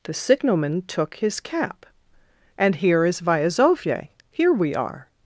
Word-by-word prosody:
The 160 - -8
signalman 180 - +1
took 160 -4 -4
his 215 -1 -2
cap. 325 -1 -6 0.7
"And 195 -1 +3
here 165 0 +3
is 175 +1 -1
Vyazovye. 175 - +1 0.2
Here 345 +2 +3
we 165 - 0
are." - - -6
180 Hz, 135 wpm, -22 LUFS, 165-250 Hz, 0.7 s, And